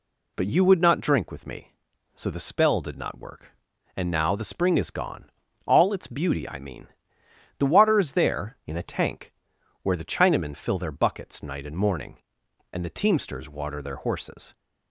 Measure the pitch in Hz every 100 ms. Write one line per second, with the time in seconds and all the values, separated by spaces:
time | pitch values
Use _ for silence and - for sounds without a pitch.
0 | _ _ _ - 101 143 185 180 175 156
1 | 135 139 85 76 - 53 - _ _ _
2 | _ - 101 85 - - 156 104 78 67
3 | 53 - 53 - - _ _ _ _ -
4 | 90 82 80 101 110 - 180 156 - -
5 | 62 - - _ _ _ - 135 185 202
6 | - 123 180 87 62 69 69 58 - _
7 | _ _ _ _ _ _ 139 170 214 214
8 | 151 - 139 62 98 _ - 80 - -
9 | 160 - - _ _ _ _ _ 98 87
10 | 78 - 185 135 76 73 - 95 82 73
11 | 113 - - - 73 69 71 80 104 85
12 | 52 - _ _ _ _ _ 90 85 -
13 | 214 165 - 67 69 73 73 73 69 69
14 | 120 92 - - - _ _ _ _